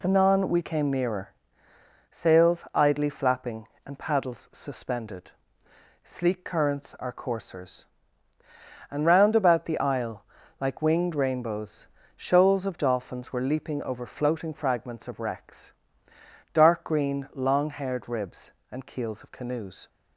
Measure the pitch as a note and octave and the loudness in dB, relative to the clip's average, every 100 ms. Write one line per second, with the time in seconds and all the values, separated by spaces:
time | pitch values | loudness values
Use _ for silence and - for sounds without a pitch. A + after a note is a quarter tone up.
0 | F#3 F#3+ F#3+ G3 G3 F3 - D#3 D3 C3+ | 2 4 4 4 2 0 0 -2 0 0
1 | B2 G#2 G2 _ _ _ _ _ _ _ | 0 -2 -6 _ _ _ _ _ _ _
2 | _ - E3 D#3+ E3+ F3 - D3+ D3 D3 | _ -2 4 6 6 2 -4 2 2 2
3 | D3 - C3 B2+ B2 A2 G#2+ _ - C#3 | -2 0 0 0 -4 -10 -14 _ -14 -12
4 | - C#3+ B2+ A#2+ - - - - - B2 | -2 -2 -2 -10 -12 -8 -6 -6 -4 -4
5 | A2 F#2 - _ _ _ _ - _ _ | -4 -12 -14 _ _ _ _ -20 _ _
6 | - - F3 F#3+ - E3+ D3 C#3+ - - | -16 -2 0 0 -4 0 0 0 -6 -8
7 | B2+ - - A2+ - F2+ F#2 - - _ | -8 -6 -4 -4 -6 -10 -10 -12 -14 _
8 | _ _ _ _ _ - - - - C#3+ | _ _ _ _ _ -20 -20 -20 -10 -2
9 | D#3 F3+ G#3 A3 F#3 E3 E3 D#3 C#3 C3 | 4 6 6 6 4 4 0 -2 0 0
10 | A#2 G#2+ _ - - _ C3+ - D#3 E3 | -4 -8 _ -20 -20 _ -6 0 2 2
11 | F3+ D#3 C3 B2+ A#2 G#2+ G#2+ - - _ | 2 0 0 0 -2 -4 -6 -10 -14 _
12 | _ _ - F3+ F#3+ G3 F#3+ F3 C#3 B2+ | _ _ 2 6 6 4 -2 0 0 0
13 | - B2+ B2 B2 C3 D3+ - C#3+ - B2 | -2 -10 -6 -2 0 -2 -2 -6 -4 -6
14 | A#2+ - D3+ D#3+ D#3+ D3+ C#3 B2 B2+ A#2 | -8 -2 0 0 -6 -2 -2 -2 -4 -10
15 | - A#2 A2 F#2+ - - - _ _ _ | -10 -4 -4 -4 -10 -12 -12 _ _ _
16 | _ - - - _ - D#3 E3+ - D#3 | _ -20 -20 -20 _ 6 6 6 -2 0
17 | C#3+ C#3 C3+ C#3+ C3 C#3 D3+ C#3+ C3+ B2+ | 0 -2 -6 -2 0 2 0 -4 -4 -4
18 | A#2 A#2 G2 - - _ _ B2 - - | -4 -6 -6 -10 -18 _ _ -12 -10 -6
19 | A2+ G#2+ - - B2 B2 G2 - - _ | -6 -6 -12 -10 -6 -6 -8 -10 -14 _
20 | _ | _